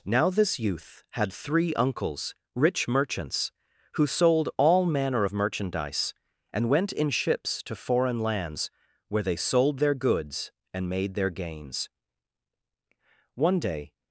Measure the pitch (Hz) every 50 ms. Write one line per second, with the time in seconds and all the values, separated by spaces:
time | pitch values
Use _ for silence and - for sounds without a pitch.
0 | _ 90 110 123 147 185 180 208 214 202 - - 117 101 90 78 - - - -
1 | _ _ - 123 107 98 - - - 143 147 165 175 175 - - 123 135 127 -
2 | 104 85 73 - - - - _ _ _ _ 120 135 180 180 - - - 120 135
3 | 143 - - - 82 69 - - - - _ _ _ _ _ _ _ _ - -
4 | 147 143 - - 175 165 165 160 151 143 _ - 139 156 180 185 185 175 151 139
5 | 135 135 131 117 104 95 98 101 101 104 - - 101 90 85 82 73 73 - -
6 | - - - _ _ _ _ _ _ _ - 107 117 113 131 170 202 190 - -
7 | 151 147 - - - 170 156 - - - - - - - 117 - - - 123 123
8 | 127 127 120 117 110 110 110 101 87 80 76 69 - - _ _ _ _ _ _
9 | _ _ 104 107 95 92 87 82 - - - 123 131 147 143 131 147 147 143 127
10 | 135 127 104 85 78 76 - - - - _ _ _ _ - 95 92 90 92 95
11 | 98 98 92 101 95 98 82 87 90 85 80 78 76 69 - - - - _ _
12 | _ _ _ _ _ _ _ _ _ _ _ _ _ _ _ _ _ _ _ _
13 | _ _ _ _ _ _ _ 120 143 175 190 180 127 98 80 76 73 - _ _
14 | _ _